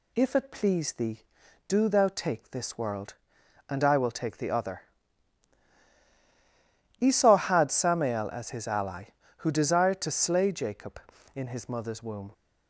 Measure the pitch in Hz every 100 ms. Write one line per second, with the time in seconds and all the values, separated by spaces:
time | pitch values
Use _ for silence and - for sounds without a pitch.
0 | _ - 254 269 269 - 202 180 151 -
1 | 113 110 _ _ - _ - 202 220 202
2 | 196 196 165 113 _ 131 - - 113 101
3 | 101 - _ _ _ _ - 139 143 147
4 | 123 - 117 - 104 117 110 92 _ _
5 | _ _ _ _ _ _ _ _ _ _
6 | _ _ _ _ _ _ _ _ _ _
7 | 262 262 247 190 - 180 143 - 175 175
8 | 139 113 107 117 113 120 110 104 98 90
9 | 98 _ _ _ 160 151 147 170 185 190
10 | 156 - - 175 196 180 117 104 - -
11 | - - - 139 127 123 - 120 110 110
12 | 113 104 98 - _ _